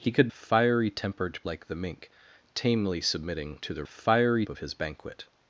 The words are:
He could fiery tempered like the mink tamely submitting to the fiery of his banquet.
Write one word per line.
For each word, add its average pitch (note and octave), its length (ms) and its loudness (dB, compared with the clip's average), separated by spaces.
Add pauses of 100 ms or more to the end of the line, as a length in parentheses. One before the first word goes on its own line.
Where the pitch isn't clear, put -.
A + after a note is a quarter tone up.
He B2 100 0
could A#2+ 200 4
fiery A#2 600 2
tempered F#2+ 560 -4
like E2+ 240 -8
the - 80 -6
mink F2+ 340 -8 (440)
tamely G2+ 480 0
submitting D#2 560 -4
to - 160 -8
the D2+ 100 -6
fiery A#2 680 2
of C#2+ 100 -10
his - 160 -10
banquet. - 540 -10 (240)